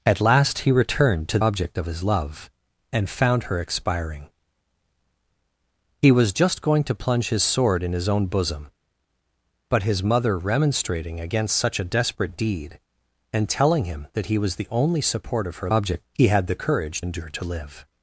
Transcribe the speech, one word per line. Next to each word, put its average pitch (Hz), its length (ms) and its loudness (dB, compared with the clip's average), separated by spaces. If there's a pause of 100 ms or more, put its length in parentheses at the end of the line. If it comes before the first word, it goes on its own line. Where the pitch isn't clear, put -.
At 107 180 2
last 127 380 4
he 139 120 2
returned 123 580 2
to 107 100 0
object 98 400 0
of 82 80 -4
his 82 180 -6
love 82 460 -2 (420)
and 104 180 -2
found 123 340 2
her 87 180 -4
expiring. 82 680 -6 (1700)
He 139 140 8
was 120 220 4
just - 280 0
going 151 220 2
to 123 100 -2
plunge 120 360 0
his 107 120 0
sword 101 400 2
in 90 120 -2
his 87 140 0
own 101 180 2
bosom; 80 440 -2 (1000)
but 110 140 2
his 98 200 0
mother 113 340 2
remonstrating 87 840 -2
against 107 340 -2
such - 240 -2
a 92 80 -4
desperate 104 480 -2
deed, 85 440 -4 (520)
and 107 160 0
telling 147 380 0
him 76 260 -8
that 104 140 -4
he 107 120 0
was 101 180 0
the 98 140 -8
only 151 300 0
support 110 480 -4
of 87 100 -8
her 92 120 -4
object, 98 440 0
he 135 140 4
had 98 220 2
the 95 80 -2
courage 85 460 -2
endure 85 300 -6
to - 140 -8
live. 78 420 -8 (160)